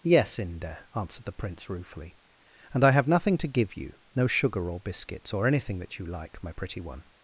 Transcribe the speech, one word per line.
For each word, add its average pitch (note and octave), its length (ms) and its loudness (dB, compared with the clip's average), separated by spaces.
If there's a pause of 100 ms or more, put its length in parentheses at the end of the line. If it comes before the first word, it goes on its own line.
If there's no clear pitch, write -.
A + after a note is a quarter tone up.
'Yes, E3 360 6
inde,' E2+ 380 -6 (180)
answered - 300 -4
the G2+ 60 -6
Prince - 380 -8
ruefully, F2 480 -10 (560)
'and B2+ 100 4
I C3+ 80 8
have C3+ 160 4
nothing F3 300 4
to - 100 -2
give B2 300 0
you, - 200 -10 (180)
no B2+ 100 4
sugar G2+ 440 0
or F2 100 -6
biscuits, - 540 -8
or G#2 120 0
anything B2 340 0
that - 200 -10
you F#2 60 -8
like, E2 380 -8
my E2+ 80 -8
pretty F2+ 300 -8
one. D2+ 240 -12 (200)